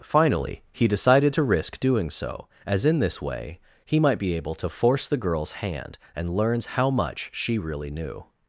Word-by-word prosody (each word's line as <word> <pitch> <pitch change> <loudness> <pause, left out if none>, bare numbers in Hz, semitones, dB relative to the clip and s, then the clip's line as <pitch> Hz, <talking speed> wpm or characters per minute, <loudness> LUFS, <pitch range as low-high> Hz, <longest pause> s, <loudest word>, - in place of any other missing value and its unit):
Finally, - - +2
he 115 - +2
decided 130 +7 +5
to 155 - +3
risk 120 - 0
doing 120 - +1
so, - - -6 0.2
as 100 +3 0
in 155 0 +4
this - - 0
way 85 +5 -7 0.3
he 155 - +2
might 140 -7 +4
be 90 -4 -1
able 80 -1 -5
to - - -5
force 125 +3 +2
the 145 - 0
girl's 85 -8 -2
hand - - -7 0.2
and 85 +1 -5
learns 115 +4 0
how 130 +2 +3
much 130 - -2
she 115 -1 -1
really 75 -6 -6
knew. 80 +2 -8
110 Hz, 190 wpm, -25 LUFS, 85-130 Hz, 0.3 s, decided